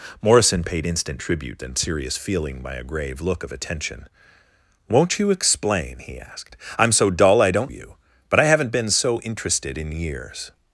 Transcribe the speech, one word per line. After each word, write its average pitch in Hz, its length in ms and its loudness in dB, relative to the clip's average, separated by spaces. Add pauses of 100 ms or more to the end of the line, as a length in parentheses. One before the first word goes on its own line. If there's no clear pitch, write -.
(200)
Morrison 107 420 6
paid 82 220 -4
instant 82 340 -4
tribute 69 420 -6
and 64 160 -8
serious 73 400 -4
feeling 76 440 -6
by 65 120 -10
a 62 100 -10
grave 69 380 -8
look 87 220 -2
of 64 80 -10
attention. - 560 -10 (800)
"Won't 147 300 4
you 202 120 2
explain?" 90 720 0
he 62 200 -14
asked. - 360 -18 (220)
"I'm 113 140 4
so 104 180 4
dull 98 320 6
I 95 100 4
don't 117 200 -2
you. - 300 -18 (320)
But - 100 4
I 143 60 4
haven't 151 260 4
been 113 200 -2
so 117 300 0
interested 92 580 -4
in 78 140 -6
years." 78 580 -8 (240)